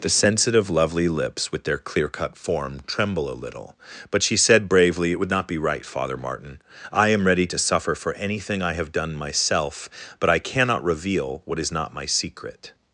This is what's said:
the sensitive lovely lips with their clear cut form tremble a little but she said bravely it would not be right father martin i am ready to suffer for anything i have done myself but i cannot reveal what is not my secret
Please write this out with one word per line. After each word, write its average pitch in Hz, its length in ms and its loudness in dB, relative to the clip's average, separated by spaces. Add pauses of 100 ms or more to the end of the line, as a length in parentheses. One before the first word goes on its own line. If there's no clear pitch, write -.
the - 80 -2
sensitive 107 600 4
lovely 82 360 4
lips - 460 -2
with - 120 -8
their 76 120 0
clear 76 320 -2
cut - 300 -6
form 69 480 -4
tremble 90 440 -2
a 62 60 -6
little 62 400 -12 (340)
but 101 120 2
she - 120 0
said 107 320 6
bravely 87 460 6
it 87 80 -2
would 95 80 0
not 95 180 -2
be 85 120 -4
right 76 260 -2
father 65 320 -4
martin 65 460 -10 (280)
i 107 200 4
am 104 160 4
ready 90 220 4
to - 100 -4
suffer 85 360 0
for - 200 -4
anything 101 480 -4
i 85 100 -2
have 80 220 -4
done 80 200 -2
myself 76 760 -2 (280)
but 85 120 2
i 85 80 4
cannot 123 440 0
reveal 78 640 -2
what 78 160 -4
is 73 100 -4
not 78 220 -4
my 71 140 -8
secret - 680 -6 (220)